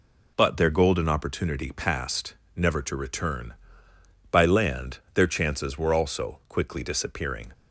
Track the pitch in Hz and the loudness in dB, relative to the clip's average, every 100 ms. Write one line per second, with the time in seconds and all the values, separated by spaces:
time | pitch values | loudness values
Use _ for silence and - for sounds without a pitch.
0 | _ _ _ - 113 - 82 80 90 87 | _ _ _ 2 2 4 2 6 6 6
1 | 80 78 69 - 87 71 69 - - 69 | 2 0 -2 -4 -4 -4 -8 -4 -4 -2
2 | 64 - - - _ - 87 76 67 69 | -4 -8 -8 -18 _ -2 0 0 -4 -6
3 | 67 - 82 65 58 - - - - - | -6 -6 -6 -6 -10 -16 -20 -20 -20 -20
4 | - _ - 90 87 101 95 64 64 - | -20 _ 2 4 6 4 2 -4 -10 -14
5 | _ - 90 - 78 71 71 69 80 80 | _ 0 2 2 -2 -2 -6 -2 0 2
6 | 76 - 58 - _ - 80 - - - | 0 -4 -8 -8 _ -4 -2 -6 -4 -4
7 | - - 73 55 53 - _ | -6 -6 -6 -6 -12 -18 _